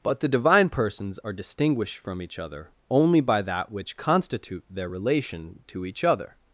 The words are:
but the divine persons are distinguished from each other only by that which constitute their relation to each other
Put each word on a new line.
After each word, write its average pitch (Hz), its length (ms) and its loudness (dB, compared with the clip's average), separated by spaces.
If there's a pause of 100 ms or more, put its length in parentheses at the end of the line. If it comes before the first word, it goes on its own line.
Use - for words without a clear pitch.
but 139 160 -2
the 156 80 0
divine 156 420 6
persons 101 500 -4
are 104 140 -8
distinguished 117 640 -2
from 92 240 -8
each 87 180 -10
other 76 320 -10 (180)
only 160 320 6
by 120 220 2
that 90 280 -4
which 98 240 -8
constitute 151 760 -2
their 92 200 -6
relation 92 800 -4
to 92 180 -8
each - 180 -6
other 143 320 0 (180)